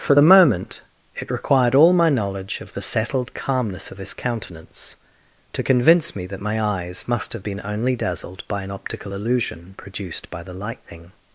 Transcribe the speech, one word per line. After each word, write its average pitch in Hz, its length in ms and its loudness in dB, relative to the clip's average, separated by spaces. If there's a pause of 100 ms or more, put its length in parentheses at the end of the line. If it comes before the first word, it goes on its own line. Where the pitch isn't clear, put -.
For - 140 4
the 143 80 8
moment, 151 600 6 (360)
it - 120 -8
required 127 460 2
all 160 160 8
my 170 180 4
knowledge 101 520 -2
of 95 100 -12
the 98 100 -6
settled 120 520 -2
calmness 117 580 -2
of 98 60 -10
his 95 160 -6
countenance, - 800 -6 (560)
to - 100 -4
convince 131 540 4
me 92 120 -4
that 95 140 -6
my 107 200 0
eyes 90 480 -2
must 120 240 -2
have 98 100 -6
been 101 220 -4
only 110 320 0
dazzled 92 500 -6
by 101 160 -2
an 95 80 -6
optical - 420 -8
illusion 98 680 -2
produced - 520 -8
by 85 120 -6
the 92 100 -10
lightning. 90 600 -10 (220)